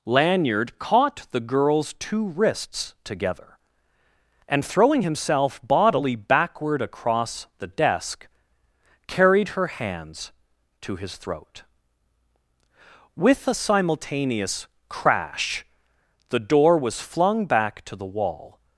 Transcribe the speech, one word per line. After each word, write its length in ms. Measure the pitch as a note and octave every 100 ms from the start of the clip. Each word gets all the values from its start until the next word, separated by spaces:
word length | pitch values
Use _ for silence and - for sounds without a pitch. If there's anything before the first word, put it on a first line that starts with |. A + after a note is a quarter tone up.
Lanyard 720 | - B2+ D#3+ F#3+ C#3+ G#2 A#2+ _
caught 480 | - A3 C#4+ - -
the 80 | B2
girl's 540 | A#2 C3+ C#3+ D3+ D3
two 340 | - - G#3+ G#3
wrists 680 | D#3 G#3+ A2 - - - _
together 540 | - F#2 F#2 F2 - _ _ _ _ _ _ _ _ _ -
and, 180 | C#3+
throwing 380 | - F3+ A#3+ D4+
himself 600 | E3+ D3+ - D3 C#3 -
bodily 520 | A2+ C#3+ G#3+ C#3+ C3+
backward 680 | A#2 G2+ C3+ E3+ - D3+ D3
across 680 | G#2+ - A#2 A2+ A#2 - - _
the 80 | F#2
desk, 600 | - D3 F2 - - - _ _ _ _ _ _ _ -
carried 420 | - F#3 F#3+ G#3
her 180 | - F3+
hands 640 | - G#2+ F2 D#2+ E2 - _ _ _ _ _
to 160 | - F#2
his 200 | F#2+ -
throat. 460 | - D#2 - - _ _ _ _ _ _ _ _ _ _ _ _ - - _ -
With 300 | G3+ C#4 -
a 80 |
simultaneous 1120 | A#3 - G3+ F3+ D#3 - C#3+ C3+ A2+ F#2+ - - _ _
crash 760 | - D3 G#2+ D#2 - - - - _ _ _ _ _ _
the 80 | B2
door 380 | G#2+ D3 D#3 E3+
was 240 | B2 -
flung 460 | - E3 F#3 A3 F#3
back 360 | A#2 G#2+ -
to 120 | - G2
the 80 |
wall. 540 | G2 G2+ G2 D#2 - _ _